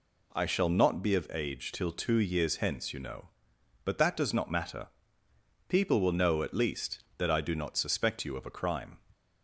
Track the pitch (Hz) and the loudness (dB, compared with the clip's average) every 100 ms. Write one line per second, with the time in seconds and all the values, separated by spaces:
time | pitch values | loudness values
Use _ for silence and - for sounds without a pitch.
0 | _ _ _ - 87 - 87 90 139 87 | _ _ _ -4 -2 2 4 6 4 2
1 | 104 95 - 80 73 65 - - 87 - | 2 2 0 -4 -4 -6 -10 -4 -4 -2
2 | - 117 95 90 82 - 101 67 - 69 | 0 2 2 2 2 0 -2 -4 -8 -8
3 | 62 53 - _ _ _ _ _ - 98 | -10 -12 -14 _ _ _ _ _ -6 2
4 | 165 - 131 113 - 85 82 55 - _ | 0 2 -2 -2 -2 -4 -4 -10 -12 _
5 | _ _ _ _ _ _ _ 185 190 120 | _ _ _ _ _ _ _ 0 4 4
6 | 92 87 90 78 76 95 117 - - - | 4 4 4 4 0 0 0 -2 -8 -10
7 | _ - 87 80 78 80 73 - 73 - | _ -4 0 2 0 -2 -2 -4 -4 0
8 | 113 - 76 65 - - 90 78 50 - | 0 0 -6 -6 -8 -4 -2 -2 -6 -18
9 | _ - _ _ | _ -20 _ _